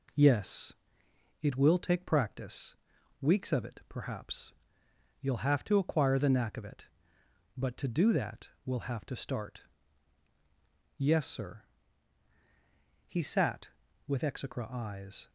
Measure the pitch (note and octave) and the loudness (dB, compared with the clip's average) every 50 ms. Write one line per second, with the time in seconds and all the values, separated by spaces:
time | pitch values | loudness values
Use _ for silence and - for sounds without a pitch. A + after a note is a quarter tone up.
0 | _ - _ C#3+ C#3+ C#3+ B2 G#2 G2 - - - - - - _ _ _ _ _ | _ -4 _ 6 8 8 8 6 -2 -8 -8 -8 -10 -10 -12 _ _ _ _ _
1 | _ _ _ _ _ _ _ _ - D3 B2 C3 C#3 D3 F3 F3+ - - F3 F3 | _ _ _ _ _ _ _ _ -2 -2 2 6 6 6 6 4 2 0 0 0
2 | - - E3+ C#3+ A2+ G2+ _ - A2 F#2 - - - - - _ _ _ _ _ | 2 0 2 2 2 0 _ -10 -10 -10 -10 -12 -12 -14 -16 _ _ _ _ _
3 | _ _ _ _ C3 C#3+ F#3+ G3+ - - D#3 B2 G2+ - - - - _ - B2 | _ _ _ _ 2 2 2 2 2 -2 -2 -2 -2 -6 -14 -16 -20 _ -10 -10
4 | G#2 - A2 G2 - - - - - - _ _ _ _ _ _ _ _ _ _ | -8 -6 -8 -8 -8 -12 -12 -12 -12 -16 _ _ _ _ _ _ _ _ _ _
5 | _ _ _ _ - C3+ B2+ G2 G2+ C#3 D3 C3+ - - G#3 G3+ F#3 - - D#3 | _ _ _ _ -4 -4 -4 -2 0 0 0 0 2 2 2 2 2 2 2 2
6 | C#3+ C3+ C3+ C3+ C#3+ C#3 C3 B2+ A#2+ G#2+ - A2 G2+ G2+ - - - _ _ _ | 4 4 4 4 4 4 4 4 2 -2 -6 -8 -10 -10 -14 -16 -20 _ _ _
7 | _ _ _ _ _ _ _ _ _ _ _ B2+ B2+ B2+ - - C#3 B2+ A2 C#3+ | _ _ _ _ _ _ _ _ _ _ _ -4 -4 -4 -2 -2 -4 -2 2 4
8 | F#3+ A3+ G3+ C#3 G#2 G2+ - - - - _ _ _ B2+ B2+ A#2 - - A#2+ A2 | 4 4 4 2 0 -2 -8 -12 -18 -20 _ _ _ -4 -4 -4 -4 -4 -6 -6
9 | - - C3 - - - C#3 A2+ G#2+ - _ - - _ _ _ _ _ _ _ | -6 -8 -8 -8 -6 -4 -4 -6 -6 -8 _ -20 -20 _ _ _ _ _ _ _
10 | _ _ _ _ _ _ _ _ _ _ _ _ _ _ _ _ _ _ _ - | _ _ _ _ _ _ _ _ _ _ _ _ _ _ _ _ _ _ _ -2
11 | C#3 C#3 D#3+ D#3+ C#3+ - - - G#2 F2+ F#2 G#2+ _ _ _ _ _ _ _ _ | 2 2 2 2 0 -4 -6 -8 -8 -10 -10 -16 _ _ _ _ _ _ _ _
12 | _ _ _ _ _ _ _ _ _ _ _ _ _ _ _ _ _ _ _ _ | _ _ _ _ _ _ _ _ _ _ _ _ _ _ _ _ _ _ _ _
13 | _ _ - F3 D3+ - - G3+ E3+ B2 - - - - _ _ _ _ _ _ | _ _ -4 -4 -2 0 0 2 0 0 -2 -6 -14 -20 _ _ _ _ _ _
14 | _ - C#3 B2 - C#3+ - - - B2+ - B2 A2+ A2+ B2 B2 A#2 G#2 G2+ G2 | _ -4 -2 -2 -2 -2 -4 -4 -10 -8 -6 -8 -8 -6 -6 -6 -6 -6 -8 -8
15 | G2 G2 - - - _ | -10 -12 -12 -14 -14 _